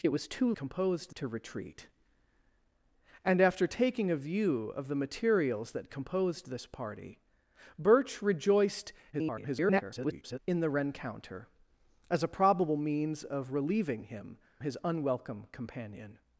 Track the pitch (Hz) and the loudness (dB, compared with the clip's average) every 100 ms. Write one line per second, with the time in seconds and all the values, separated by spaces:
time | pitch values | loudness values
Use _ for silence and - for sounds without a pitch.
0 | 160 151 - - 247 - 135 - 190 175 | 2 0 -4 -2 0 0 -4 -2 0 -2
1 | - - 131 110 - 107 - - - _ | -6 -8 -6 -6 -8 -10 -10 -14 -20 _
2 | _ _ _ _ _ _ _ _ _ _ | _ _ _ _ _ _ _ _ _ _
3 | _ - 190 185 185 - 175 - 254 247 | _ -4 2 6 6 6 0 4 2 4
4 | 190 156 143 196 208 127 110 - 135 143 | 0 0 0 0 2 2 -2 -6 -2 -2
5 | 139 - 226 208 139 107 113 123 - 139 | -2 0 2 4 4 0 -4 -8 -8 -10
6 | 131 185 185 160 131 127 - - 110 104 | -4 0 0 -2 -8 -10 -10 -10 -10 -10
7 | 98 - _ _ _ _ - - 165 247 | -14 -16 _ _ _ _ -20 0 6 6
8 | - - 202 165 190 202 202 - - - | 6 -2 0 2 4 6 4 0 -12 -18
9 | - 151 156 110 - 127 185 190 98 - | -8 -2 -2 -4 -4 0 4 2 0 -4
10 | 131 - - 127 - 175 160 143 143 135 | -4 -6 -12 -8 -2 0 2 0 -2 -4
11 | 127 107 - 92 - _ _ _ _ _ | -8 -10 -12 -14 -14 _ _ _ _ _
12 | _ 175 165 - 190 185 165 151 151 147 | _ -2 -2 4 4 6 2 2 0 0
13 | 156 151 - 139 127 143 143 214 160 113 | 0 -4 -6 -6 -2 -2 0 0 0 -4
14 | - 104 92 - _ _ 147 123 175 165 | -8 -12 -12 -18 _ _ -8 -4 -4 0
15 | 139 127 - 107 107 - 117 127 107 98 | 0 -2 -4 -12 -12 -12 -10 -8 -10 -12
16 | 104 107 _ | -16 -18 _